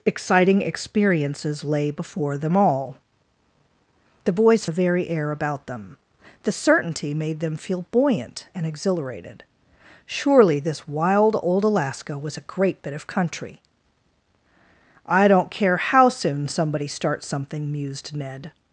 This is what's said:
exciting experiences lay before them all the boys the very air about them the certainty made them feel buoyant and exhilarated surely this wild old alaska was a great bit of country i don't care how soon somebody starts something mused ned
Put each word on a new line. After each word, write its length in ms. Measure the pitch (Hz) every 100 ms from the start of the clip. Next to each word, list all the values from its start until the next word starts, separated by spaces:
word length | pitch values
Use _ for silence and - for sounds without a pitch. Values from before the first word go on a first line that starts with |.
exciting 600 | - - - 185 180 196
experiences 1000 | 160 - - 208 202 170 143 147 151 147
lay 280 | 143 147 147
before 440 | 147 170 190 143
them 220 | 139 156 190
all 400 | 196 135 131 131 _ _ _ _ _ _ _ _ _ _ _ _
the 100 | -
boys 320 | 180 226 226
the 80 | -
very 360 | 160 180 180 -
air 220 | 165 151
about 360 | 151 151 143 -
them 300 | 123 98 - _ _ - _
the 80 | -
certainty 640 | - - 320 170 156 147
made 240 | 147 156 156
them 180 | 160 160
feel 300 | - 180 175
buoyant 540 | 233 285 175 113 - -
and 140 | 185 160
exhilarated 760 | 151 196 180 131 104 85 - - _ _ _ - - -
surely 520 | - 277 269 196 143
this 300 | 151 147 -
wild 480 | 147 170 202 214 -
old 220 | 175 185
alaska 560 | 214 202 135 - - 143
was 180 | 147 160
a 160 | -
great 300 | - 190 -
bit 120 | -
of 120 | 147 -
country 540 | 202 175 - 110 - _ _ _ _ _ _ _ _ _ _ _ _ _ _ -
i 220 | 180 202
don't 240 | 190 -
care 240 | - 196 180
how 320 | - 262 254
soon 400 | - 170 143 143
somebody 400 | - 156 147 147
starts 400 | - 156 147 -
something 420 | 143 139 151 147
mused 460 | 147 143 139 - 147
ned 340 | 135 135 156 _ _